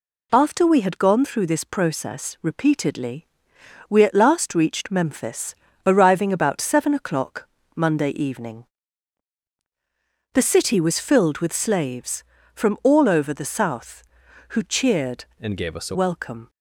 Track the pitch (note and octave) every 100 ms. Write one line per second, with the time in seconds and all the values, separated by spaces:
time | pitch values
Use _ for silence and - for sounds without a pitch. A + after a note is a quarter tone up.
0 | _ _ _ A#3+ D4 - E4+ D4+ F#3+ -
1 | F#3+ A3 C#4 - E3+ D#3+ - - E3+ -
2 | A2 G#2+ - - E3 - C#4+ D4 D#3 C3
3 | B2 C3 _ _ _ _ - - - G#3
4 | G#3 G3 A#3 E4 - E3+ D#3+ - - F#3
5 | E3 - A2+ - - - _ _ - F#3+
6 | F#3 F#3+ G3+ F#3 D3 - - D4 D4 C#4+
7 | - C#3 - - - _ _ - D#3+ D3+
8 | C#3+ - C#3+ B2+ A#2 A2+ A#2+ _ _ _
9 | _ _ _ _ _ _ _ _ _ _
10 | _ _ _ C4+ - F#4+ - G3+ D#3+ -
11 | - C#4 E3 C#3+ E3+ - - F#3+ C3+ B2
12 | - - _ _ _ - G#3 G#3 C4 D4+
13 | B3+ E3 D3 D3 D3 - F#3+ A#2+ - -
14 | _ _ _ - _ A3+ - - C4 F#3
15 | C3 B2 - _ A2 F#2 E2+ F#2 - F#2+
16 | F#3 E3+ - A#2 A#2 _